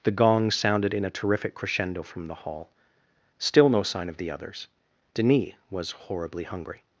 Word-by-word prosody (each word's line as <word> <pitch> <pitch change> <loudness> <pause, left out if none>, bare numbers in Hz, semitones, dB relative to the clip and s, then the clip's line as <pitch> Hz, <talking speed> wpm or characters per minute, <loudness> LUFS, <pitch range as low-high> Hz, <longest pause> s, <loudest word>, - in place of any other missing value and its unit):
The 110 - +3
gong 110 +1 +5
sounded 105 -1 +2
in 100 -1 -1
a 95 - -4
terrific 105 0 -1
crescendo 90 0 -3
from 85 -2 -12
the 80 -1 -12
hall. 80 +1 -10 0.7
Still 145 -1 +7
no 105 -6 +3
sign 90 -3 -3
of 80 - -13
the - - -6
others. - - -11 0.5
Denis 125 +3 +3 0.2
was - - -6
horribly 85 0 -8
hungry. 85 -1 -11
100 Hz, 170 wpm, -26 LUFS, 85-110 Hz, 0.7 s, Still